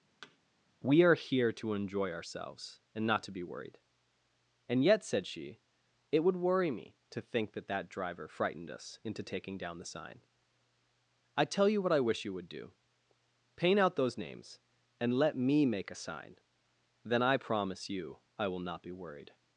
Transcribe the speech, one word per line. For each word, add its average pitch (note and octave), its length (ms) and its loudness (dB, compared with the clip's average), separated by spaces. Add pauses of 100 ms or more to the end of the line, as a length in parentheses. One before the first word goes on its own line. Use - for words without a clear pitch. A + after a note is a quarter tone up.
(840)
We D3 180 8
are F3 120 10
here A#2+ 380 2
to G#2+ 220 -2
enjoy G2 360 0
ourselves, - 680 -10 (120)
and A2 140 -2
not A2 160 2
to - 80 -12
be F2+ 140 -8
worried." C2+ 340 -10 (880)
"And B2+ 160 2
yet," G3 220 4
said G2 220 -2
she, D2+ 340 -12 (500)
"it D#3+ 140 4
would F#3 100 4
worry F3+ 380 0
me D#2+ 240 -10 (140)
to A#2 100 -6
think A2 320 -2
that - 160 -10
that F#2+ 200 -4
driver F2 380 -6
frightened E2+ 420 -4
us - 360 -14
into G#2+ 180 -8
taking G2 340 -8
down F2 220 -8
the E2+ 60 -14
sign. - 380 -14 (1120)
I D3+ 80 4
tell G3+ 240 2
you G#3+ 120 2
what F3+ 120 2
I D3 80 4
wish A2+ 240 0
you G2+ 80 -6
would F2+ 160 -8
do. C#2+ 240 -12 (800)
Paint F#3 240 4
out F#3 160 4
those B2+ 220 0
names, C2 420 -12 (400)
and A#2+ 180 2
let C#3+ 200 2
me C#3 280 4
make G#2 240 0
a - 120 -12
sign. C#2 380 -12 (680)
Then A#2+ 180 2
I C3 140 4
promise G2+ 520 -2
you E2 300 -6 (180)
I G#2 120 0
will F2+ 100 -4
not F2 240 -6
be F2+ 80 -12
worried." E2 420 -12 (240)